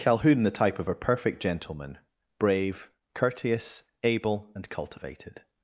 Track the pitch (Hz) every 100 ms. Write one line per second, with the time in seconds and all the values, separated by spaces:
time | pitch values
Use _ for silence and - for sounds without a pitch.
0 | 131 113 156 139 107 - 104 95 92 87
1 | - 123 110 - 92 87 - 76 71 67
2 | _ _ _ _ 104 95 95 92 - _
3 | _ - 127 123 123 113 - - _ _
4 | 117 113 107 104 104 98 - - 73 -
5 | 69 64 - - _ _